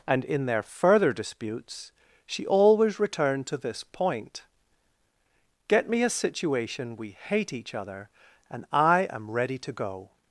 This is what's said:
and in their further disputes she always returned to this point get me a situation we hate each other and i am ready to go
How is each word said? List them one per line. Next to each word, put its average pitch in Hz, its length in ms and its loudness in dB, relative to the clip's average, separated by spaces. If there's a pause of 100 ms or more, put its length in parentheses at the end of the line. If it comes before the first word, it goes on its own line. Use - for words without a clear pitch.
and 131 180 2
in 139 200 -2
their 113 180 0
further 185 500 4
disputes - 760 -10 (340)
she - 200 -8
always 208 540 6
returned 139 480 0
to 147 100 -6
this 123 260 -8
point 143 600 -4 (1200)
get - 220 2
me 240 140 0
a 240 60 0
situation 123 880 -4
we 110 160 -12
hate 202 400 -4
each 120 240 -10
other 98 340 -10 (400)
and 120 220 -12
i 170 400 4
am 107 200 -10
ready 123 280 -2
to - 140 -10
go 95 380 -8 (200)